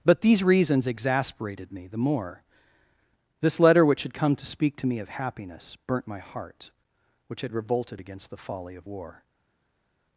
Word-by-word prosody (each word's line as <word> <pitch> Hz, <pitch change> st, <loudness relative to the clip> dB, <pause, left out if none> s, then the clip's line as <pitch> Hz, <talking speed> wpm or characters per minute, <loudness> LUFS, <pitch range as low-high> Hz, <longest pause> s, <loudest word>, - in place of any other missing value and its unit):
But 175 Hz, +2 st, +5 dB
these 225 Hz, -3 st, +5 dB
reasons 170 Hz, -8 st, +4 dB
exasperated 115 Hz, -6 st, -4 dB
me 95 Hz, -2 st, -14 dB
the 110 Hz, -, -13 dB
more: 115 Hz, -8 st, -3 dB, 1.0 s
this 160 Hz, 0 st, +1 dB
letter, 165 Hz, 0 st, +8 dB
which 140 Hz, -3 st, +2 dB
had 140 Hz, -4 st, -10 dB
come 145 Hz, 0 st, +1 dB
to 140 Hz, -, -12 dB
speak 145 Hz, 0 st, -2 dB
to 130 Hz, -, -4 dB
me 120 Hz, -2 st, -2 dB
of 100 Hz, -3 st, -12 dB
happiness, 110 Hz, -10 st, -10 dB
burnt 125 Hz, -2 st, -4 dB
my 105 Hz, -2 st, -11 dB
heart, 90 Hz, -, -14 dB, 0.6 s
which -, -, -11 dB
had 130 Hz, -4 st, -8 dB
revolted 115 Hz, -1 st, -5 dB
against 95 Hz, +3 st, -12 dB
the -, -, -14 dB
folly 90 Hz, -1 st, -11 dB
of 90 Hz, +3 st, -19 dB
war. 100 Hz, -1 st, -14 dB
125 Hz, 170 wpm, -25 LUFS, 100-145 Hz, 1.0 s, letter